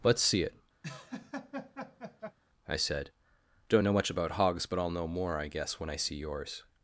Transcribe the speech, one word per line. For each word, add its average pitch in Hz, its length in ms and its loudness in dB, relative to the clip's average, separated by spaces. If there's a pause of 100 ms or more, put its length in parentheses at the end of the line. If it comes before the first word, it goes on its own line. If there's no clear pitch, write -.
"Let's 120 200 6
see 98 180 4
it," 76 140 -2 (2000)
I 73 100 -2
said. 71 320 -4 (580)
"Don't 107 160 6
know 101 100 4
much 98 160 4
about 85 220 0
hogs, 90 340 2
but 90 160 -2
I'll 87 120 0
know 85 180 -2
more, 87 280 -2
I 76 120 -4
guess, 76 280 -6
when 80 120 -6
I 73 80 -4
see - 180 -2
yours." 73 480 -6 (200)